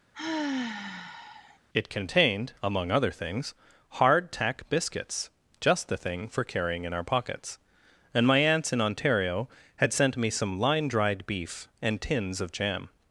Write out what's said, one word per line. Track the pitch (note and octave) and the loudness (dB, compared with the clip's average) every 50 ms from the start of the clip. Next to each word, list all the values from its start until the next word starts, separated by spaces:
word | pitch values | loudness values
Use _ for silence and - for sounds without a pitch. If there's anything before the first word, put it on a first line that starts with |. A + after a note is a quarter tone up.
| _ _ _ - D#4 D#4+ D#4+ D#4 D4 C#4+ C4+ C4 B3 A3+ G#3+ G#3 G3+ G3 F#3 F3+ F3 F3 - - - - - - - - - _ _ _ _ | _ _ _ -8 -6 -4 -2 -2 -2 -2 -2 -2 -2 -4 -6 -8 -10 -10 -12 -12 -14 -14 -16 -16 -16 -18 -18 -20 -20 -20 -20 _ _ _ _
It | A2 - - | -2 -2 -2
contained, | - G#2+ G2 F#2 - F3+ E3+ B2 G2 G2+ A#2+ - - _ | -6 -6 -6 2 4 4 6 6 4 0 -4 -6 -6 _
among | - G2+ G2+ F#2+ F2 F2 | -2 0 0 0 2 2
other | G2+ C#3 C3 F#2 | 2 2 2 2
things, | - - E2+ E2 F#2 A#2+ C#3+ - - _ _ - - _ _ _ | -2 -4 -6 -4 -4 -4 -6 -8 -12 _ _ -20 -20 _ _ _
hard | - - C3+ B2+ D3 F3 F3+ E3+ | 0 4 6 6 6 4 2 -4
tack | - - A#2 A2+ C3 - - | -4 -2 -2 -2 -2 -4 -4
biscuits, | _ - E3 - - - - - - - - - - _ _ _ _ _ _ | _ -2 -2 -2 -2 -6 -8 -8 -6 -8 -8 -8 -10 _ _ _ _ _ _
just | - D3 F3+ - - | 2 4 4 4 0
the | - G#2+ | -4 -4
thing | - - F2+ F2 F2 G#2+ | -4 -2 -4 -4 -4 -6
for | A2 - - B2 | -4 -4 -4 -4
carrying | - - G2+ F2 F2 E2+ E2+ F2 | -2 -2 0 0 0 -2 -2 -4
in | F2 F2 | -4 -4
our | F2 E2+ | -4 -2
pockets, | - C3 B2+ - - - - - - - _ _ _ _ _ _ _ _ _ _ _ - | 0 -2 -2 0 -4 -10 -10 -10 -14 -14 _ _ _ _ _ _ _ _ _ _ _ 2
and | A#2+ A#2 | 4 4
my | B2+ C3+ C#3 | 6 6 6
aunts | D3 D#3 D#3+ D#3+ D3+ - - | 6 4 2 2 0 -2 0
in | A#2+ | 2
Ontario | A2 G#2+ G#2 - - D3 A#2+ G2+ F#2 F2+ F2+ G2 A#2+ - - - - _ _ | 2 0 0 0 0 2 2 2 2 0 0 -2 -4 -6 -10 -20 -20 _ _
had | - C#3+ C#3+ - | 0 0 0 4
sent | - C#3+ C3+ B2+ | 4 2 2 4
me | B2+ A#2 A2 | 0 -2 0
some | - - A2+ G2 F#2+ F#2 | 0 0 -2 -2 0 0
line | A2 C3+ D3+ D#3 D3+ | 2 2 2 0 0
dried | C#3 A#2+ A2 G#2 G#2 G2+ F#2+ F#2+ | 0 0 2 2 2 0 -2 -4
beef | - G#2 F#2 E2+ - - - - _ _ _ | -6 -4 -4 -6 -8 -10 -14 -14 _ _ _
and | - A2+ G#2+ G2+ | -2 -2 -2 -2
tins | - - D#3 A#2+ G2+ F#2 F#2 F#2 | -2 -2 -2 -2 -2 -2 -4 -4
of | G2 E2+ | -6 -6
jam. | - - G2 G2+ F#2 - - - _ _ _ _ | -4 -2 -2 -2 -2 -4 -8 -12 _ _ _ _